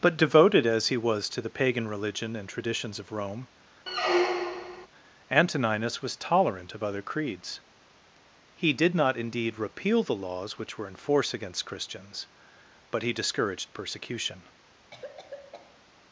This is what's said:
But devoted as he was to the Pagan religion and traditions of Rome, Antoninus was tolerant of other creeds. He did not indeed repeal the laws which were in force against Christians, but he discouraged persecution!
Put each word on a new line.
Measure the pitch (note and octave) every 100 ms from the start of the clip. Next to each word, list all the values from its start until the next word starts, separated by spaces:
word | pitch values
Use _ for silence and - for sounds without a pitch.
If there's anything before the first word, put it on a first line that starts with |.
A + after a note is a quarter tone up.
But | F3 D#3+
devoted | D#3 D#3 F#3+ G3+
as | A#2 A2+ -
he | B2+
was | A#2 G#2+ -
to | -
the | A2
Pagan | - C3 A#2+ A2+
religion | G#2 G#2 G2+ A2+
and | A2+ G2
traditions | - A2+ A#2 A2 G2+
of | G2+
Rome, | G#2+ G2+ G#2+ C3 _ - - - - - F4 F4+ - - - - - - - - - -
Antoninus | C3+ E3+ D3 A#2 G#2+ A#2 -
was | B2+
tolerant | - - F3 D#3+ F#2+ F2+
of | A2
other | G#2 G2+
creeds. | - D#3 D3+ F2+ - - _ _ _ _ _ - - - _
He | - E3
did | B2 E3
not | E3+ C3+ B2
indeed | A#2 A#2+ A2+ A2
repeal | G#2 - G3 A#3
the | -
laws | G#2+ F#2 F2+ G2+ -
which | A2 -
were | G2
in |
force | F#2+ - C#3+ -
against | G#2+ G2+ F2+
Christians, | - F#2 - G2+ G2+ G2+ - - - - - - _
but | A#2
he | A#2
discouraged | A2 G2+ - G#2+ F#2 -
persecution! | - G2 A2+ - A#2+ - F#2 - - _ _ _ - C#5 - G5 C#5+ C5+ D5 - - _ _ _